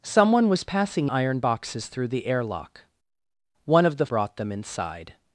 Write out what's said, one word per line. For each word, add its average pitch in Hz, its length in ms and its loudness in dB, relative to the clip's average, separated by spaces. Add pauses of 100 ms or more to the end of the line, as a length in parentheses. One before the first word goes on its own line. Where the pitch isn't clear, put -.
Someone 220 460 4
was 185 140 2
passing 196 460 -2
iron 131 320 0
boxes 117 480 -2
through 123 220 -6
the 123 180 -4
airlock. 113 560 -4 (840)
One 170 200 6
of 151 120 0
the 147 80 2
brought 110 340 -2
them 104 140 -4
inside. 85 640 -8 (200)